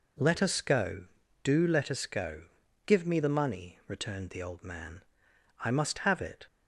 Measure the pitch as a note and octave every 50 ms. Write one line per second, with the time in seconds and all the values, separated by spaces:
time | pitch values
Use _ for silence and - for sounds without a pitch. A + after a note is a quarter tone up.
0 | _ _ _ - C3+ D#3+ E3+ - G3+ F3+ - - - - D3 B2 G2 F2 F#2 F#2
1 | F2+ - _ _ _ _ _ _ _ C#3 C#3 D#3+ F3 E3+ D#3+ D3+ C3 - C#3 -
2 | - - - G#2+ F#2 E2 D#2 D#2 - - _ _ _ _ _ _ _ - G#3 F#3
3 | E3+ F3 E3+ D#3+ D3 D3 C#3+ D3 D3 C3+ G#2 F2+ F2+ F2 - - _ - G2+ -
4 | - A2+ G2+ F#2+ F#2+ F2 - F2+ F2+ F2+ F2+ F2 - F#2+ F2 E2 E2 E2 E2 F2+
5 | _ _ _ _ _ _ _ _ _ _ _ - - A#2 B2 D3 D3+ - - -
6 | - G3 F#3 - F2+ E2 - _ - - _ _ _